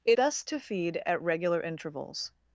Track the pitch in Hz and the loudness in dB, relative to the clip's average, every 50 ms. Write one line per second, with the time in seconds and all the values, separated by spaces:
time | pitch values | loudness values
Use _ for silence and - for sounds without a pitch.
0 | _ 233 226 240 254 294 285 - - - 311 285 - - 208 185 170 170 165 - | _ 6 6 6 6 2 2 -2 -6 -6 -8 -8 -6 -4 -2 0 0 0 -2 -2
1 | - 170 175 - 165 170 165 165 175 175 170 170 - 165 165 151 - 160 151 131 | -2 -2 -2 0 0 0 0 2 2 0 0 0 0 -4 -6 -6 -8 -8 -8 -8
2 | - - - - - - _ _ _ _ | -8 -8 -8 -10 -10 -10 _ _ _ _